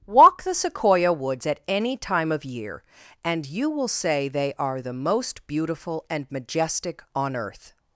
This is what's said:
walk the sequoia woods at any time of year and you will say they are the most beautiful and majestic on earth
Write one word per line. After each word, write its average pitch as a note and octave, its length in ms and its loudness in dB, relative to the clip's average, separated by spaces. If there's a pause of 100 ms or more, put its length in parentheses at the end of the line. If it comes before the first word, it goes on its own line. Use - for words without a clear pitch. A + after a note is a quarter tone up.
walk D4 340 8
the F#4 140 -4
sequoia F#3 580 4
woods C3+ 320 -4
at D3+ 220 -2
any A3+ 280 -2
time E3 360 0
of D#3 120 -2
year G#2+ 400 -10 (400)
and E3 220 -2
you G3 240 -4
will D4 180 -2
say D3 400 0
they C#3 280 -2
are C3 260 -4
the B2 120 -8
most E3+ 520 -4
beautiful D#3+ 640 -4
and D3+ 220 -4
majestic D#3+ 720 -4 (100)
on C3+ 220 -4
earth G#2+ 380 -8 (220)